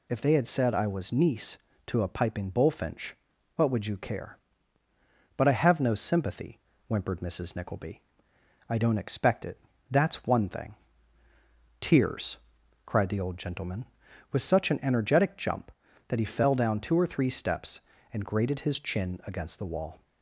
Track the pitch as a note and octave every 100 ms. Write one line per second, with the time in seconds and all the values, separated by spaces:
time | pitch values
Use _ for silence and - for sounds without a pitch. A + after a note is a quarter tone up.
0 | _ A#2 C#3+ D3+ A#2+ - B2 G2 G#2 G2
1 | F#2 B2 E3+ A2 - - _ _ - A#2+
2 | F#2+ - A2+ G#2+ G2 G#2 D3 - D#2+ E2+
3 | - - _ _ _ - D3 B2 G#2+ G2
4 | - G2 - - _ _ _ _ _ _
5 | _ _ _ - C#3 B2 E3+ E3+ B2+ G#2+
6 | - E3+ - - F2 - _ _ _ G#2+
7 | F#2 F2+ F2+ - F2 F#2 F2+ G2+ E2 -
8 | _ _ _ _ _ _ _ A#2 A#2+ G#2+
9 | - - B2 - F2 - _ _ _ C3
10 | D#3+ - - A#2+ G2 - D#2+ - _ _
11 | _ _ _ _ _ _ _ _ - D#3
12 | F2+ - - - _ _ _ _ - A2+
13 | F#2+ G#2 F#2 F2+ G2+ F2 F2+ F#2+ B2+ _
14 | _ - _ C3+ - F#3+ - C#3+ C#3 A#2+
15 | G#2+ D#3 G3 - - E2 - - _ _
16 | _ A#2 G#2+ - C#3 C3 A2+ G#2+ - E3
17 | F3 - C3 - - D#2+ - - _ _
18 | _ A2 - G#2+ A#2+ C#3 D3 C#3 - G#2+
19 | F#2 F2+ - F2+ E2 - F#2+ D#2+ D#2 -
20 | _ _